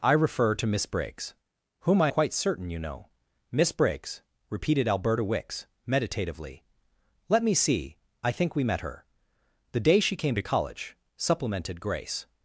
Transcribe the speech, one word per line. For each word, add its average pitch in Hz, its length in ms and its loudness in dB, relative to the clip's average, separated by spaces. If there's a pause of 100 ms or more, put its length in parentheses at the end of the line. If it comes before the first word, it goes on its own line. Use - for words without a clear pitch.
I 127 100 4
refer 131 420 2
to - 100 -4
Miss 104 200 0
Briggs, - 500 -6 (460)
whom 185 200 4
I 175 80 4
quite 156 260 2
certain 95 360 -2
you 85 100 -4
know." 76 300 -8 (420)
"Miss 151 200 2
Briggs," - 520 -2 (260)
repeated 123 400 0
Alberta 113 340 2
Wicks, - 440 -4 (180)
meditatively. 90 800 -4 (640)
"Let 226 140 4
me 220 120 2
see, 82 420 0 (260)
I 123 100 0
think 175 220 -2
we 147 80 0
met 107 180 0
her" 67 240 -10 (680)
"The 120 80 0
day 170 200 6
she 196 160 -2
came 139 180 -2
to 107 80 0
college," - 560 -4 (200)
supplemented 98 600 -2
Grace. - 460 -6 (180)